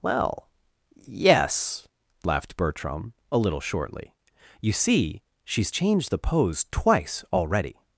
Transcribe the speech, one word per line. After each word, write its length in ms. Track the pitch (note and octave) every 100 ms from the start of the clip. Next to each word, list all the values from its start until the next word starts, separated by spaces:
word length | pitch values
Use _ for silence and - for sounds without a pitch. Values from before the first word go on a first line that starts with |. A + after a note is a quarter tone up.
"Well, 480 | - B3 - - _ _ _ _ _
yes," 920 | - - G2 F#3+ E3+ C#3+ - - - - _ _ _
laughed 340 | E2+ D2 - -
Bertram, 560 | E2 - D2+ C#2+ A#2 - _
a 60 | A#2+
little 220 | G#2 D2
shortly. 560 | - F2+ C2+ - - _ _ _ - _
"You 120 | A2
see, 500 | - - A3 E2 D#2+ _ _
she's 280 | - - G2+
changed 400 | - F#3+ G3+ C3+
the 100 | G2
pose 480 | - E3 G2 D#2 -
twice 540 | - A3 G#3+ C#2 - -
already." 420 | F#2 D#2+ G2+ C#2+ - _